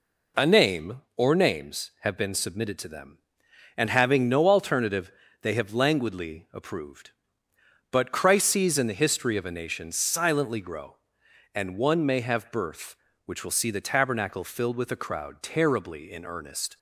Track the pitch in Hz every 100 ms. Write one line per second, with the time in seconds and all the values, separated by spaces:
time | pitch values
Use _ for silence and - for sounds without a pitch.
0 | _ _ _ - 147 214 120 87 82 127
1 | _ - 123 175 165 80 71 - - _
2 | 107 92 98 95 104 92 107 98 87 78
3 | 69 - _ _ _ - - - 110 123
4 | 123 139 123 135 170 202 - 135 110 98
5 | 90 _ _ _ 110 107 98 113 139 156
6 | 117 92 82 80 _ - - 92 73 69
7 | - _ _ _ _ _ _ _ _ 127
8 | 123 - 185 202 - 202 185 139 117 95
9 | 151 - 123 104 90 85 82 - 82 -
10 | - 165 170 147 127 113 90 80 69 _
11 | _ _ _ _ _ 101 95 95 135 165
12 | 143 131 117 117 - 117 85 - - -
13 | _ _ - 90 90 - 117 101 - 139
14 | 131 117 98 95 87 - 120 120 120 120
15 | - 82 73 71 - 156 160 120 87 76
16 | 80 87 85 85 71 69 - -